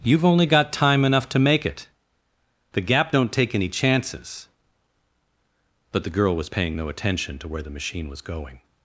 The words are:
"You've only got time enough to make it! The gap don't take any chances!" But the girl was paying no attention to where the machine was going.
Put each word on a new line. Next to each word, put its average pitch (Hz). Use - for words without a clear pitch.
"You've 156
only 175
got 147
time 139
enough 135
to 135
make 143
it! -
The 104
gap 127
don't 131
take 123
any 98
chances!" -
But -
the 95
girl 92
was 80
paying 82
no 80
attention 85
to 82
where 78
the 73
machine 73
was 67
going. 71